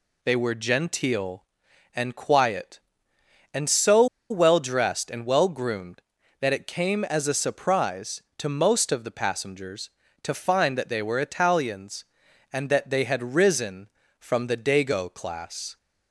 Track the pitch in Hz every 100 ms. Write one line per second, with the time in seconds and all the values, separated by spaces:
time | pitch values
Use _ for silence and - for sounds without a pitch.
0 | _ _ - 123 120 113 113 127 170 -
1 | 135 110 95 90 _ _ _ _ _ -
2 | 123 - - 143 123 95 - - _ _
3 | _ _ _ _ _ - 147 - - 214
4 | 247 _ _ 190 165 170 127 127 110 -
5 | - 120 117 135 185 135 123 104 90 90
6 | _ _ _ _ 135 135 - - 180 208
7 | 202 156 139 139 135 - - 185 113 92
8 | 104 - _ - 147 143 175 233 - 135
9 | 113 - 110 92 98 95 95 101 - _
10 | _ _ - 139 - 185 156 127 - 113
11 | 107 123 143 - 180 175 123 98 98 -
12 | - _ _ _ _ 131 139 147 - 135
13 | 123 131 123 143 196 139 107 95 101 _
14 | _ _ - 120 120 117 117 143 135 101
15 | 90 - 90 82 85 - - - _ _
16 | _